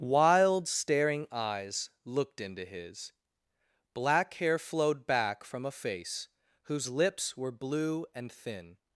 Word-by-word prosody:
Wild, 170 +7 +6
staring 150 -2 +2
eyes 105 -4 -4
looked 135 0 -3
into 95 -2 -8
his. 90 -2 -12 0.8
Black 145 +9 +2
hair 165 -2 +2
flowed 150 -4 -1
back 100 -2 +1
from 125 -1 -9
a 140 - -3
face 90 -10 -6 0.4
whose 145 -4 -3
lips 160 +6 0
were 130 0 -5
blue 155 +6 -3
and 120 -1 -10
thin. 90 -7 -12
135 Hz, 125 wpm, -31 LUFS, 115-155 Hz, 0.8 s, Wild